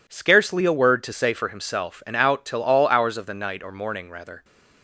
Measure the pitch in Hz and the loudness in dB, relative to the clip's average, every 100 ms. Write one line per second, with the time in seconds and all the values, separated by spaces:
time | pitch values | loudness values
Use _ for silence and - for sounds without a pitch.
0 | _ - - 202 208 180 180 151 127 123 | _ -4 4 6 4 0 0 4 4 4
1 | 123 - 123 113 101 104 - 104 87 - | -2 -2 -2 -2 -8 -8 -6 -4 -6 -10
2 | - 117 135 139 - 117 117 135 143 123 | -8 2 2 0 -4 -4 2 4 4 2
3 | 117 110 98 101 101 95 95 98 107 101 | 2 -4 -10 -8 -8 -8 -12 -10 -8 -8
4 | 87 87 87 90 _ _ _ _ | -10 -16 -16 -18 _ _ _ _